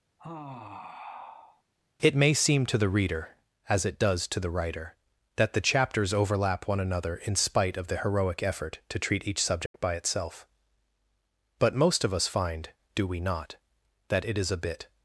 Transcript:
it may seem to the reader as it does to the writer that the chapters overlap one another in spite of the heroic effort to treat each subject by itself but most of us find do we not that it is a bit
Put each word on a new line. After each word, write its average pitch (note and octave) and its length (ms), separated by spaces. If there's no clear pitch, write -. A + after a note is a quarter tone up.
it D#3 140
may C#3+ 180
seem C#3+ 320
to A#2 140
the G#2 100
reader F#2 480
as G2+ 160
it F#2 140
does F#2+ 300
to - 100
the F2+ 100
writer E2 460
that A2 180
the G#2 80
chapters G#2+ 540
overlap G2+ 520
one G2 120
another F2+ 380
in - 180
spite F#2+ 420
of F#2 120
the F2 100
heroic G2 420
effort F2 380
to - 80
treat G2 300
each G2+ 120
subject - 400
by F2 160
itself - 520
but - 160
most E3 280
of G#2+ 80
us F2+ 160
find E2 440
do G2+ 100
we F2+ 160
not F2 360
that F#2+ 160
it G#2+ 140
is F#2+ 120
a F#2+ 60
bit E2 320